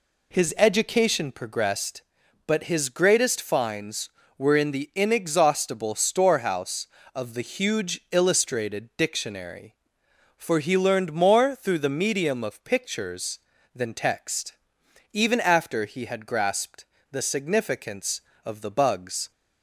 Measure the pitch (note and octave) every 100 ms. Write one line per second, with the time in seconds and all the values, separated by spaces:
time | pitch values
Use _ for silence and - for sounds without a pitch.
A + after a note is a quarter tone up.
0 | _ _ _ - E3+ - G#3+ G3 - A#3+
1 | A3+ - D3 - A#2 A#2 G#2 G2+ - -
2 | _ _ _ _ - D#3 - E3 C3+ -
3 | F#3 A3+ B3+ - - D3 A#2 G#2 G#2 -
4 | - _ _ _ C3+ D3 D3 C#3 C#3+ G3
5 | G#3 A#3 F3 E3 D3+ D3 - A#2+ A2 G#2+
6 | - - F#3 D3 A#2 F#2 F#2+ - - _
7 | - C3+ B2 A#2 A#2 - G3 A3 F3+ -
8 | _ F3+ F#3 - - A#2+ G#2 G#2 A#2 -
9 | D#3 - A2+ G2 F2+ F#2 G#2 _ _ _
10 | _ _ _ _ - E3 C#3+ F#3 F#3+ F#3+
11 | F3+ D#3 F3+ A3 C4+ C4 - E3+ C#3 C#3+
12 | G#3 G3+ D#3 B2+ A2 - - B3 - -
13 | F#2 F2+ - - _ _ _ B2 A#2+ A2
14 | C3+ G2+ - - - _ _ _ _ _
15 | _ G#3 A3 A#3+ F3+ E3+ - A2+ G#2 C3
16 | A#2 A#2 G#2+ A#2 G2+ - - - _ _
17 | _ C3+ - C#3+ C#3 G#3+ G#3+ B2+ - G2
18 | - - _ _ A2+ G#2+ G#2 G#2 C3+ F#2+
19 | F#2 - - _ _ _